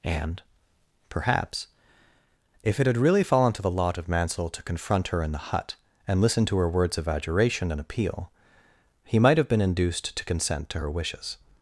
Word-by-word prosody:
"And, 80 +1 -4 0.7
perhaps, - - -1 0.9
if 110 +3 0
it 135 - +4
had 125 -2 +3
really 180 +10 +5
fallen 130 -6 +5
to 105 - -9
the 95 - +1
lot 90 -1 -1
of 85 +1 -9
Mansell 85 0 -1
to 85 - -9
confront 90 +3 -2
her 85 -2 -1
in 75 -1 -3
the 75 - -5
hut 75 - -5 0.3
and 95 -1 +1
listen 115 0 +4
to 100 - 0
her 90 -2 +2
words 90 -1 +1
of 85 - -5
adjuration 85 +5 +1
and 75 - -4
appeal, 75 - -5 0.7
he 110 - +2
might 130 +7 +8
have 155 -5 +4
been 115 -4 +3
induced 90 -2 -1
to - - -3
consent 85 -3 -2
to - - -5
her 75 -2 -5
wishes. 80 0 -5
90 Hz, 190 wpm, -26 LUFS, 85-110 Hz, 0.9 s, might